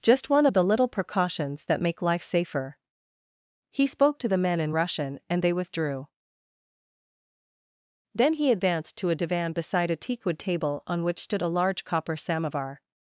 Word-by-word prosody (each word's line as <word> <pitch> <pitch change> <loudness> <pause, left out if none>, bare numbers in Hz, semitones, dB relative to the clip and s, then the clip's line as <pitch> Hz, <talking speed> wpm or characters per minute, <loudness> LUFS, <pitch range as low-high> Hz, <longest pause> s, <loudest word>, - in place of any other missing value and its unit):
Just 260 +5 +4
one 290 0 +7
of 280 - +5
the 185 - +5
little 215 +7 +4
precautions 180 - -2
that - - 0
make 170 0 -1
life 170 0 +1
safer." 150 -6 -2 0.9
He 275 0 +2
spoke 285 +2 +3
to 235 - -1
the 190 - +2
men 180 -2 +1
in 155 0 -2
Russian 155 -4 -1
and 175 +1 +1
they 175 -1 +3
withdrew. 155 -6 -4 2.0
Then 260 +9 +4
he 295 -4 +2
advanced 180 -6 0
to 180 -3 -1
a 165 - +2
divan 170 0 -1
beside 170 +1 -1
a 165 - +1
teakwood 215 - -3
table 165 -7 -2
on 175 -1 -2
which 175 0 -1
stood 205 -4 -2
a 175 - +1
large 180 +1 0
copper 160 -1 -2
samovar. 150 -4 -4
175 Hz, 170 wpm, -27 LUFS, 160-195 Hz, 2.0 s, one